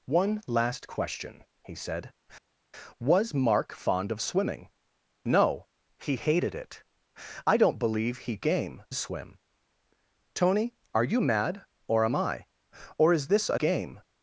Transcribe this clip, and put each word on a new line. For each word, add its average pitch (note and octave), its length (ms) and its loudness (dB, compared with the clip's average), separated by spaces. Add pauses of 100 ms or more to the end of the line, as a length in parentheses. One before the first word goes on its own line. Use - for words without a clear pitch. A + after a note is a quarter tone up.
"One G3 400 2
last A#2 420 -2
question," - 560 -6 (220)
he E2+ 100 -12
said. E2+ 380 -6 (880)
"Was F3 360 2
Mark B2 360 2
fond F#2+ 380 -2
of A2 100 -2
swimming?" E3+ 500 -2 (540)
"No, A#2 440 2 (320)
he C#3 160 -2
hated D3+ 400 0
it. - 260 -12 (640)
I F3 100 4
don't G3 220 4
believe A2+ 400 0
he G#2+ 200 -6
game A2+ 560 -2
swim. - 460 -8 (960)
Tony, G3+ 400 2 (200)
are A2+ 100 4
you G3+ 180 0
mad, C3+ 420 0 (240)
or A2+ 160 4
am A#2 100 2
I? C#3 300 -2 (540)
Or E3 160 6
is D3 140 -2
this G#3 200 2
a A#2+ 100 0
game?" B2 480 -2 (200)